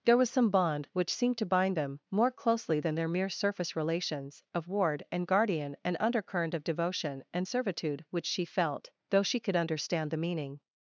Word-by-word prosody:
There 235 0 +8
was 250 -2 +4
some 245 -4 +4
bond 165 -7 +2
which 180 -2 +1
seemed 245 -1 +1
to 220 - 0
bind 185 +1 +3
them 140 -2 -3
more 225 +6 +4
closely 230 -11 +1
than 155 0 -1
their 165 0 -1
mere 185 +3 0
surface 195 -3 -1
relations 155 -3 -2
of 170 -2 -2
ward 180 -6 +1
and 175 0 -1
guardian 180 -8 +2
an 180 -2 0
undercurrent 200 -7 0
of 155 -3 -3
devotion 165 -4 -2
and 180 +1 -1
servitude 175 - -2
which 170 -2 -2
she 180 - 0
felt, 170 -5 -2 0.2
though 195 -1 +5
she 245 +4 +1
could 195 -5 -1
understand 160 -1 0
the 160 - -1
meaning. 155 -4 -3
175 Hz, 195 wpm, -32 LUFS, 155-200 Hz, 0.2 s, There